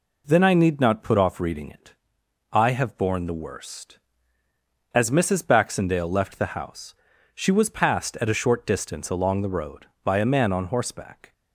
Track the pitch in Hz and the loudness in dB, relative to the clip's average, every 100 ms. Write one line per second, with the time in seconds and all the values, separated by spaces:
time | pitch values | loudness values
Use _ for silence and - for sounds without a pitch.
0 | _ _ - 165 190 175 165 139 123 107 | _ _ 0 4 6 6 4 4 2 2
1 | - 104 92 - 87 76 73 - - _ | 2 2 2 0 -6 -4 -10 -16 -20 _
2 | _ _ _ _ _ 107 117 127 123 - | _ _ _ _ _ 2 2 0 -4 -2
3 | 95 92 87 82 71 64 - - - _ | -2 -2 -4 -8 -10 -14 -16 -18 -20 _
4 | _ _ _ _ _ _ _ _ _ 123 | _ _ _ _ _ _ _ _ _ 0
5 | 110 147 175 190 - 120 104 - 95 90 | 2 0 0 -2 2 2 2 -4 -2 -2
6 | 85 95 95 - 98 - 71 - - _ | 0 -2 -2 -6 -6 -6 -12 -14 -20 _
7 | _ _ _ - - 190 214 - 165 101 | _ _ _ -4 0 2 0 0 0 0
8 | - - 110 110 127 120 - 98 - 76 | -4 -4 -2 0 0 0 0 -4 -4 -10
9 | - 90 92 95 101 90 73 - - _ | -6 -2 0 0 -2 -4 -8 -14 -20 _
10 | - 98 110 139 110 92 92 123 - - | -2 0 2 2 0 0 -2 -4 -4 -10
11 | - - - _ _ | -20 -20 -20 _ _